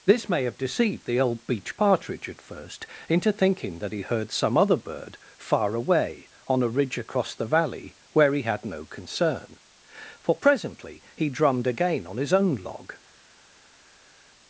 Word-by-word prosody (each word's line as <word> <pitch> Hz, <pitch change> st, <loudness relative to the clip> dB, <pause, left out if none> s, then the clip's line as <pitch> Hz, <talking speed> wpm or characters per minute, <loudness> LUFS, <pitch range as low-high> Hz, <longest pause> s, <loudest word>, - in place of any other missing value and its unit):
This 220 Hz, +4 st, +5 dB
may 175 Hz, -10 st, +1 dB
have 120 Hz, -, -4 dB
deceived 195 Hz, -, -1 dB
the 120 Hz, +2 st, +1 dB
old 120 Hz, -3 st, -1 dB
beech 110 Hz, -8 st, -4 dB
partridge 205 Hz, -2 st, +1 dB
at -, -, -13 dB
first 450 Hz, -, -13 dB, 0.2 s
into 175 Hz, +6 st, +3 dB
thinking 190 Hz, -, 0 dB
that 105 Hz, -, -6 dB
he 105 Hz, -2 st, -5 dB
heard 110 Hz, +1 st, -3 dB
some -, -, +1 dB
other -, -, +5 dB
bird -, -, -12 dB, 0.2 s
far 105 Hz, 0 st, 0 dB
away, 115 Hz, +1 st, 0 dB, 0.2 s
on 130 Hz, -1 st, +2 dB
a 120 Hz, -, +1 dB
ridge 130 Hz, +1 st, -1 dB
across 120 Hz, +1 st, -4 dB
the -, -, -4 dB
valley 160 Hz, +7 st, 0 dB, 0.2 s
where 150 Hz, -3 st, +6 dB
he 145 Hz, -, 0 dB
had 115 Hz, -4 st, -3 dB
no -, -, -8 dB
concern; -, -, -4 dB, 0.6 s
for 165 Hz, -, +1 dB
presently 280 Hz, -5 st, 0 dB
he 155 Hz, -2 st, -1 dB
drummed 130 Hz, -3 st, +2 dB
again 125 Hz, -, 0 dB
on 95 Hz, +4 st, -11 dB
his 140 Hz, +6 st, -3 dB
own 190 Hz, -6 st, +4 dB
log. 95 Hz, -, -12 dB
135 Hz, 165 wpm, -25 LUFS, 115-180 Hz, 0.6 s, where